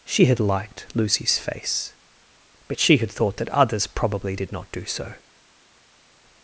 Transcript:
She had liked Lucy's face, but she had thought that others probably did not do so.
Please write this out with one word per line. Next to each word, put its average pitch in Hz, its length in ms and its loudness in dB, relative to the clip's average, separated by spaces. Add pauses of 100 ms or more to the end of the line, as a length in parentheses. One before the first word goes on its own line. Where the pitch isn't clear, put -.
She - 200 6
had 123 140 4
liked 101 540 -2
Lucy's 113 440 0
face, - 580 -6 (720)
but 127 120 -6
she 156 180 6
had 110 140 0
thought 104 280 0
that 120 120 -4
others 120 380 2
probably 101 480 -2
did 95 180 -6
not 95 200 -8
do 92 140 -8
so. - 280 -8 (1300)